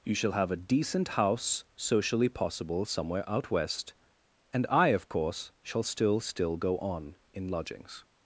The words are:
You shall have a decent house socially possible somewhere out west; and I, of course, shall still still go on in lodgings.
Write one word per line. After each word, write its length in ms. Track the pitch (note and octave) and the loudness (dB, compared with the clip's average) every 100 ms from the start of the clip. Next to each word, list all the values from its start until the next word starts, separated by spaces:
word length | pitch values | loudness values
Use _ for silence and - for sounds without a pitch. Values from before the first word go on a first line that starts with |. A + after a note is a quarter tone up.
You 120 | - | -2
shall 160 | G#2 A2 | 0 2
have 180 | G2 F#2 | 2 0
a 60 | |
decent 540 | F2 F2+ C3+ D#3 F#3 F3+ | 0 2 0 2 -2 0
house 540 | - G2 A#2+ - - - | 2 2 2 -2 -4 -6
socially 520 | - - A2 G2+ A#2 B2 | -8 2 2 2 2 2
possible 580 | - F2 - E2 E2+ | 0 -4 -4 -4 -2
somewhere 420 | G#2 - D#2+ F#2 G2+ | -2 -2 -2 -4 -2
out 220 | G#2+ - | -4 0
west; 420 | F#2 D2 - - _ _ _ _ _ _ | 0 0 -4 -8 _ _ _ _ _ _
and 140 | B2+ B2 | -2 2
I, 200 | C#3+ F3 | 4 6
of 180 | G2 - | 4 0
course, 440 | F2+ D#2 - - _ | 0 0 -2 -12 _
shall 220 | - A2+ | -6 -4
still 360 | A2 - A2 G#2+ | -4 2 2 2
still 380 | - - E2+ E2 | -2 -2 -2 0
go 220 | F#2 F#2 | 0 0
on 380 | G2 E2+ D2 - _ | -2 -4 -8 -14 _
in 160 | G2+ F#2 | -8 -4
lodgings. 540 | F2 D#2+ - - - _ _ | -4 -4 -10 -14 -18 _ _